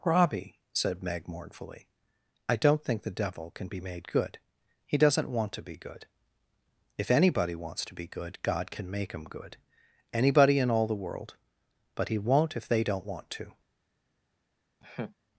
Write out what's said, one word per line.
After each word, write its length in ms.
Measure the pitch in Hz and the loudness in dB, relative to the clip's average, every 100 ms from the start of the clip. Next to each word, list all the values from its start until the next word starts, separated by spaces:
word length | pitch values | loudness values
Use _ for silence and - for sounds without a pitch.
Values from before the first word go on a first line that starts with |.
'Robbie,' 560 | 170 175 175 98 - _ _ | 4 4 4 2 -8 _ _
said 300 | - 101 90 | -2 -2 -2
Meg 240 | 90 87 - | -4 -4 -6
mournfully, 600 | 85 82 - 87 85 _ _ _ _ _ _ - | -10 -10 -14 -14 -14 _ _ _ _ _ _ -4
'I 60 | |
don't 280 | 117 147 151 | 2 4 4
think 200 | - 110 | 0 -4
the 80 | 107 | -4
devil 400 | 95 98 90 82 | -4 -4 -4 -10
can 160 | - 95 | -8 -8
be 120 | 95 | -6
made 280 | 92 87 - | -8 -10 0
good. 320 | 135 98 - _ _ _ _ | 0 0 -8 _ _ _ _
He 120 | _ 139 | _ 4
doesn't 340 | 147 160 131 | 6 4 -2
want 220 | 123 107 | -2 -2
to 80 | - | -6
be 160 | 82 80 | -12 -12
good. 300 | - 76 - _ _ _ _ _ _ _ _ - | -12 -14 -20 _ _ _ _ _ _ _ _ -8
If 140 | 101 | 2
anybody 440 | 127 180 120 87 | 6 6 4 0
wants 300 | 85 82 - | -2 -8 -8
to 80 | - | -8
be 140 | 92 87 | -10 -8
good, 340 | 87 87 - | -8 -8 -4
God 300 | - 85 92 | -2 0 -4
can 180 | - 92 | -6 -6
make 240 | 101 98 | -4 -4
'him 100 | 80 | -6
good, 320 | 78 - 87 - _ _ _ _ _ | -10 -12 -14 -18 _ _ _ _ _
anybody 480 | 113 135 139 139 139 | 2 4 8 6 6
in 120 | 127 | 2
all 160 | 113 110 | 2 2
the 80 | |
world; 400 | 104 92 95 104 - _ _ _ _ _ | -2 -4 -6 -10 -16 _ _ _ _ _
but 140 | - 95 | -4 -2
He 80 | 110 | 0
won't 400 | 104 139 160 - | 2 2 2 -4
if 100 | - | 0
they 160 | 113 | 0
don't 240 | 110 98 | 2 -2
want 240 | 98 87 - | -4 -10 -10
to.' 240 | - 90 - _ _ _ _ _ _ _ _ _ _ _ _ - - 107 _ _ | -12 -12 -14 _ _ _ _ _ _ _ _ _ _ _ _ -16 -10 -10 _ _